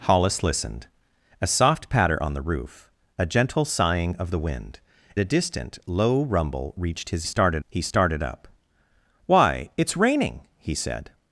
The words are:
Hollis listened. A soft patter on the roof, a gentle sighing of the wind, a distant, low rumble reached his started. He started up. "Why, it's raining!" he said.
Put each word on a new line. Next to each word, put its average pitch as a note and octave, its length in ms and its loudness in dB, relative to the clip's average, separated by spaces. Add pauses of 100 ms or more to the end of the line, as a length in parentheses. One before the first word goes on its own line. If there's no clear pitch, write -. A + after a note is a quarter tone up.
Hollis F#2 360 4
listened. D#2 460 -2 (560)
A - 40 -2
soft C#3 400 2
patter F2 360 2
on D2+ 100 -2
the C#2 80 -4
roof, C#2+ 480 -6 (300)
a F2+ 80 0
gentle B2+ 380 0
sighing F2 500 0
of F2+ 160 -6
the F2 80 0
wind, C#2+ 400 -6 (400)
a G2 120 0
distant, D3 540 -4
low A#2 380 2
rumble D2 520 -2
reached F2 340 -4
his E2+ 180 -4
started. E2+ 480 0
He F2+ 100 -4
started E2 420 0
up. - 260 -8 (760)
"Why, G2 520 4
it's - 180 0
raining!" A3 460 0 (180)
he - 140 -4
said. - 380 -6 (200)